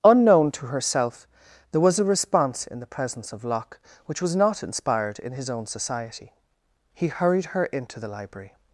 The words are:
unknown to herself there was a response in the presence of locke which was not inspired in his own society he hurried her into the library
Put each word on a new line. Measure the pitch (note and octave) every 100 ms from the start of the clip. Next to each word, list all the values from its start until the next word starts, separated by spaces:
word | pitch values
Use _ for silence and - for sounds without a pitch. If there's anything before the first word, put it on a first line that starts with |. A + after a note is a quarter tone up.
unknown | G#3 B3 A3+ F3 D3+
to | -
herself | B2 C3+ - C#3 A#2+ - _ _ _ _ _
there | D#3
was | F3+ F3+
a |
response | G3+ G3 - F3+ C#3 B2
in | - A#2+
the | A#2+
presence | - B2+ B2 G#2+
of | G#2
locke | A#2+ A#2 - - _ _ -
which | D3+
was | F3+
not | F3+ G#3 G3+
inspired | - - - A2+ G#2 G#2
in | B2
his | C3 C3
own | A#2+ A2
society | - - A#2+ A2+ - - _ _ _ _ _ _
he | _ E3+
hurried | - F3 F#3 F3+
her | F#3+ E3+
into | C#3 A#2+ A#2
the | A2
library | G#2 G2+ G2 G2 _ _